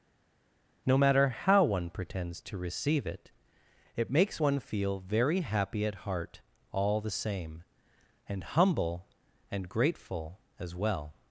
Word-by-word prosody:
No 130 +1 +6
matter 140 0 +6
how 190 +7 +5
one 90 - 0
pretends 85 0 -6
to 100 - -8
receive 140 - -1
it, - - -8 0.7
it 115 0 -1
makes 165 +2 +3
one 140 -2 +3
feel 100 -6 -2
very 120 - +1
happy 105 - -1
at 105 -2 -2
heart 90 -4 -6 0.3
all 100 +2 +1
the 110 -1 -5
same, 85 -5 -4 0.7
and 100 -2 -4
humble 95 - +2 0.5
and 95 -3 -4
grateful 95 - -2 0.2
as 90 -4 -7
well. 90 -7 -2
100 Hz, 135 wpm, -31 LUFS, 90-140 Hz, 0.7 s, No